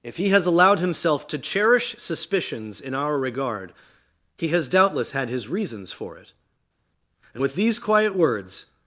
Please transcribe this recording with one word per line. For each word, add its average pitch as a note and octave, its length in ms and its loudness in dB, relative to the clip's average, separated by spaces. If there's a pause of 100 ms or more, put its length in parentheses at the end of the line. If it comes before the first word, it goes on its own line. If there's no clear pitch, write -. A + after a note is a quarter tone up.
"If A#2+ 140 -12
he G3 120 0
has F#3+ 180 6
allowed F3+ 320 6
himself E3 480 0
to D3+ 100 -4
cherish G#3+ 600 0
suspicions A#2 840 -4
in C3 140 -8
our D3 240 -2
regard, A#2+ 540 -4 (640)
he E3 120 -4
has D3+ 200 0
doubtless F3 420 2
had C3+ 180 -4
his A#2 200 -6
reasons B2 420 -6
for E2+ 260 -12
it." - 160 -20 (1000)
And B2+ 100 -2
with C3+ 140 0
these G#3+ 240 2
quiet G#3+ 380 2
words A2+ 500 0 (200)